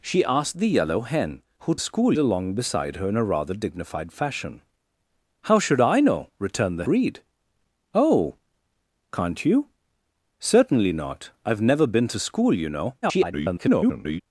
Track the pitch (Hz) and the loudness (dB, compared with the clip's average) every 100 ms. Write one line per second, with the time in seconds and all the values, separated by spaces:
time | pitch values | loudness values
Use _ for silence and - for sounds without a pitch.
0 | - 180 123 131 143 175 - 120 78 90 | 0 0 2 0 -2 -2 0 2 2 -2
1 | 120 156 82 65 _ _ - 165 - - | -2 -4 -4 -8 _ _ -4 -4 -2 0
2 | 240 156 135 92 92 98 120 87 71 82 | 2 2 2 0 -2 -4 -4 -4 -4 -6
3 | 95 110 107 80 76 98 104 87 82 80 | -4 -2 0 -2 -2 -6 -6 -8 -10 -8
4 | 82 - 143 - 80 - _ _ _ _ | -10 -6 -6 -6 -12 -14 _ _ _ _
5 | _ _ _ _ - 214 - 131 123 226 | _ _ _ _ 2 2 4 4 4 4
6 | 294 85 - _ 98 - 98 85 95 214 | 2 0 -6 _ -6 -2 -2 -2 0 0
7 | 247 - _ _ _ _ _ _ _ 196 | 0 -6 _ _ _ _ _ _ _ 0
8 | 311 185 78 - _ _ _ _ _ _ | 4 2 0 -6 _ _ _ _ _ _
9 | _ - 87 80 143 254 294 _ _ _ | _ -4 -4 0 2 2 0 _ _ _
10 | _ _ _ _ - 220 - 127 95 80 | _ _ _ _ 4 4 4 2 2 0
11 | 69 67 - _ - 110 113 147 143 113 | -6 -10 -16 _ -4 0 2 4 2 2
12 | 120 101 - - 240 110 78 73 78 - | 0 -4 -6 0 2 2 -2 -4 -6 -4
13 | 214 190 87 71 80 90 - 220 233 69 | -4 -2 -2 -2 -4 -2 0 2 2 -2
14 | 71 78 _ | -8 -8 _